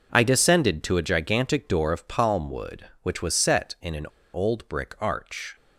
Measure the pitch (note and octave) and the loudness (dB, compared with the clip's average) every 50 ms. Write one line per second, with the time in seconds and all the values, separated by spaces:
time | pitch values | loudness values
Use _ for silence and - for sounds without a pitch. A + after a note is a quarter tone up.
0 | _ _ - A#2+ A2+ A#2 C3 - - - F3 F3 C#3+ G#2+ D#2+ D2+ - - F#2+ F2 | _ _ 2 4 4 6 4 4 6 6 6 6 4 2 0 0 -2 0 0 0
1 | D#2+ D#2 F2+ E2 D#2 - G#2+ A#2 C3 - D#3 C#3+ - - G2 D#2+ D#2 D#2 E2+ - | 2 2 0 0 0 0 0 0 0 0 -2 -4 -2 -2 0 0 2 0 -2 -4
2 | _ - - - A#2+ A2 G#2 F2+ D2+ C#2 C2 A#1+ G1+ G1+ G1+ - - - - _ | _ -8 -2 0 2 2 2 0 -2 -6 -8 -8 -10 -10 -12 -16 -18 -20 -20 _
3 | _ F#2 F2 - - G2+ - - - E3+ D3 G#2+ - - - _ - E2+ D#2+ D2+ | _ -6 -4 -4 -4 -2 -2 0 2 2 2 0 0 -6 -18 _ -10 -8 -8 -8
4 | D2+ - _ _ _ _ - F2 F#2+ A2 A#2+ A2+ - _ D#2+ C#2+ C2+ _ - _ | -8 -12 _ _ _ _ -6 -2 -2 -2 -2 -4 -6 _ -6 -6 -6 _ -10 _
5 | G#2+ G#2 C2+ G#1 - _ - - - - - _ _ _ _ | -4 -4 -4 -4 -8 _ -14 -12 -12 -14 -16 _ _ _ _